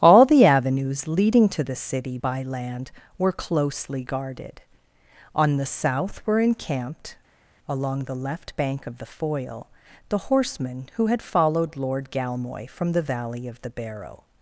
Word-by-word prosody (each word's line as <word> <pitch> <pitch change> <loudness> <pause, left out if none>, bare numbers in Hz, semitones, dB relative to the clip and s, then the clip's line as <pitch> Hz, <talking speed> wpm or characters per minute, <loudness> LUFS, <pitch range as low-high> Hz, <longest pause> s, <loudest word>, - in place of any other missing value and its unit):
All 205 +10 +12
the 270 -2 +9
avenues 135 +1 +3
leading 210 +7 +5
to 155 - -2
the 130 -1 -6
city 130 0 -5
by 130 +1 -3
land 125 0 -7 0.3
were 185 0 +2
closely 140 -5 -3
guarded. 130 0 -8 0.7
On 150 -2 +3
the 140 0 -2
south 140 +7 -2
were 215 0 +2
encamped, 160 - -2 0.5
along 135 -1 -3
the 130 - -7
left 135 +5 -7
bank 140 -1 -3
of 120 0 -9
the - - -11
Foyle, 135 -7 -6 0.4
the 205 +6 -2
horsemen 130 - -1
who 225 - +1
had 230 +1 +1
followed 165 -2 +1
Lord 135 0 -4
Galmoy 125 -3 -5
from 170 +5 -3
the 175 0 +2
valley 120 -3 -5
of 120 0 -12
the 125 - -8
Barrow. 110 -3 -11
135 Hz, 155 wpm, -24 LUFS, 130-165 Hz, 0.7 s, All